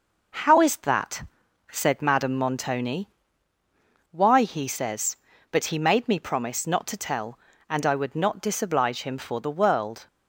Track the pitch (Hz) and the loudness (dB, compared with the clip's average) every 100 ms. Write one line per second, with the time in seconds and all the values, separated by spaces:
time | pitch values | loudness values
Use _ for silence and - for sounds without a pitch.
0 | _ _ _ - - 320 320 - - 117 | _ _ _ -4 6 6 6 2 0 0
1 | - - - _ _ _ _ - 151 135 | -2 -12 -14 _ _ _ _ -2 0 0
2 | 147 139 131 131 131 131 - 123 123 151 | 2 2 0 -2 -2 -2 -4 -4 -2 -4
3 | 202 _ _ _ _ _ _ _ _ _ | -8 _ _ _ _ _ _ _ _ _
4 | _ 165 202 262 226 160 131 - 123 107 | _ 2 4 6 4 -2 -6 -4 -4 -4
5 | - - _ _ _ 156 - 156 156 214 | -6 -6 _ _ _ -2 0 0 2 2
6 | 247 185 - 139 120 123 - 175 - 208 | 2 -2 -2 -4 -4 -6 -2 -2 -4 -10
7 | - 127 110 - _ _ _ 156 147 139 | -6 -6 -6 -14 _ _ _ -2 0 0
8 | 139 156 196 196 214 196 196 151 123 123 | -2 -2 -2 -2 -4 -4 0 2 0 -2
9 | 139 131 - 120 135 151 208 135 107 117 | -8 -8 -6 -6 -6 0 2 2 -2 -10
10 | - _ | -20 _